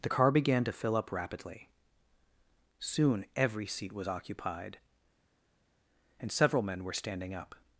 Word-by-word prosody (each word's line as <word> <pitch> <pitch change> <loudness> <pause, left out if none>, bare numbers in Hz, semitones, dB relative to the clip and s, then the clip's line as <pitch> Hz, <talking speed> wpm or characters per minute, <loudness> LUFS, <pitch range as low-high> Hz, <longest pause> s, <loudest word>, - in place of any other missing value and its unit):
The - - -3
car 130 +1 +6
began 140 -4 +5
to 115 - -2
fill 110 -1 -1
up 110 - -1
rapidly. 90 -2 -8 1.1
Soon 130 -10 +2
every 110 -6 +1
seat 95 0 -5
was 100 -2 -8
occupied, 90 -2 -6 1.4
and - - -7
several - - +5
men 95 -2 -5
were 95 - -6
standing 95 -2 -5
up. 85 -6 -11
105 Hz, 140 wpm, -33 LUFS, 95-125 Hz, 1.4 s, car